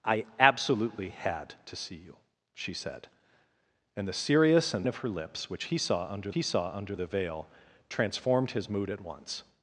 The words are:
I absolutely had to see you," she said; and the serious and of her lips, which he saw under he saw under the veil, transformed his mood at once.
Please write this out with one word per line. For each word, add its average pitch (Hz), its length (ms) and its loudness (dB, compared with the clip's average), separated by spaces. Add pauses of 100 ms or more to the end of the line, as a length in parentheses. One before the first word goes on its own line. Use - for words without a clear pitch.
I 110 220 2 (140)
absolutely 120 680 4
had 82 460 -4 (100)
to - 100 -12
see - 200 -10
you," 80 220 -18 (360)
she - 200 -8
said; 65 340 -8 (880)
and 101 120 -2
the 92 60 -4
serious 156 600 6
and 101 140 0
of 123 100 0
her 127 120 -6
lips, 85 400 -8
which - 160 -6
he 165 140 -2
saw 87 320 0
under 98 200 -6
he 160 140 0
saw 90 320 0
under 98 200 -6
the 90 120 -4
veil, 85 420 -4 (400)
transformed 127 640 2
his 104 160 -2
mood 101 220 -2
at 101 100 -6
once. 78 440 -12 (180)